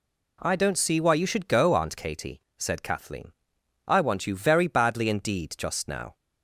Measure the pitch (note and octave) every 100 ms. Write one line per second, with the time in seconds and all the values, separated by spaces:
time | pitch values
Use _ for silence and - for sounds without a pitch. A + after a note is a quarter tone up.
0 | _ _ _ _ E3 F3+ G3 F3 - D#3+
1 | E3 D#3 F#3 A3 - A2+ E3+ A2 D#2+ -
2 | D#2+ D2+ - - _ _ - E2 - E2+
3 | - C2 - _ _ _ _ _ - F#3+
4 | C#3 F#2+ - F#2+ D3+ D#3+ F3+ B2+ A#2 A#2
5 | A2 G#2 G#2+ G2 D2+ - E2 - - C2
6 | A#1 _ _ _